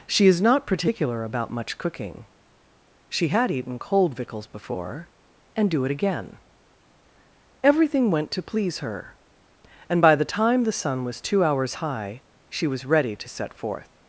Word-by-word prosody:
She 200 - +6
is 185 -1 +6
not 255 +6 +4
particular 175 - -1
about 115 +1 -4
much 120 -1 -6
cooking. 120 - -7 0.8
She 170 - +1
had 230 +8 +2
eaten 125 -1 -5
cold 190 -6 +2
victuals 110 -3 -8
before, 105 - -9 0.5
and 215 -2 +2
do 150 -7 0
it 135 - -1
again. 190 +8 -3 1.3
Everything 285 -4 +5
went 155 -4 0
to 185 - -2
please 200 -4 -3
her, - - -8 0.7
and 175 0 +2
by 160 -2 +9
the 150 +1 0
time 230 +7 +2
the 220 - +1
sun 135 -9 -2
was 120 -1 -7
two 200 -2 +2
hours 135 -5 0
high 125 -8 -6 0.3
she 165 - -2
was 130 -3 -4
ready 140 -8 +2
to - - -11
set - - -8
forth. - - -8
155 Hz, 160 wpm, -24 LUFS, 125-200 Hz, 1.3 s, by